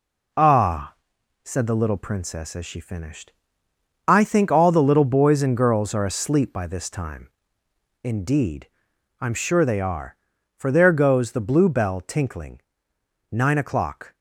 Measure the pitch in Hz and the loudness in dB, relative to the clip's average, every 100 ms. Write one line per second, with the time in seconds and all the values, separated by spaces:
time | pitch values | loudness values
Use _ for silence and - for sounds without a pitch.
0 | _ _ _ - 156 131 98 78 71 _ | _ _ _ 2 4 6 2 -2 -10 _
1 | _ _ _ _ - 139 113 113 110 98 | _ _ _ _ -8 -4 -2 0 0 -2
2 | - 101 85 82 80 90 85 87 - 87 | -4 -6 -6 -10 -10 -12 -12 -14 -12 -12
3 | 80 80 - _ _ _ _ _ _ _ | -12 -16 -20 _ _ _ _ _ _ _
4 | - 190 214 208 202 151 175 165 135 147 | 2 4 4 2 4 4 6 4 4 4
5 | 139 135 147 147 139 120 123 110 104 110 | 4 4 4 2 0 2 2 2 -2 -4
6 | 101 - - 147 120 95 87 90 - - | -4 -4 -2 0 0 -6 -8 -8 -10 -10
7 | 82 67 65 _ _ _ _ _ _ _ | -10 -12 -20 _ _ _ _ _ _ _
8 | 127 107 90 147 104 71 - _ _ _ | -8 -6 -2 0 -2 -6 -16 _ _ _
9 | _ _ 123 113 - 175 139 104 92 82 | _ _ -8 -6 -2 0 2 0 -2 -6
10 | 65 _ _ _ _ _ 135 147 180 156 | -10 _ _ _ _ _ -2 4 4 4
11 | 143 131 117 127 101 143 190 127 101 92 | 2 2 0 -6 0 2 2 2 -2 -4
12 | - 156 131 90 71 62 _ _ _ _ | -8 -6 -6 -8 -14 -18 _ _ _ _
13 | _ _ _ 107 135 147 131 123 80 - | _ _ _ -2 0 0 -2 -4 -4 -8
14 | - _ | -20 _